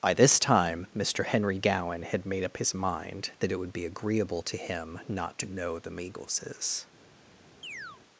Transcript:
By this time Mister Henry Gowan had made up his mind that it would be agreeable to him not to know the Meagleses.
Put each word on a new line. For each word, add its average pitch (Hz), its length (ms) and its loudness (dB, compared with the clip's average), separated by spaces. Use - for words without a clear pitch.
By 92 140 4
this 127 240 10
time 87 540 4
Mister - 300 0
Henry 104 340 2
Gowan 87 460 2
had 95 200 -2
made 95 180 -2
up 92 140 -4
his - 160 -2
mind 95 680 -4
that 95 120 0
it 95 40 0
would 90 160 -6
be 87 120 -6
agreeable 95 600 0
to - 120 -6
him 82 500 -8
not 90 340 -4
to 95 140 -6
know 87 240 -4
the 87 120 -12
Meagleses. - 960 -8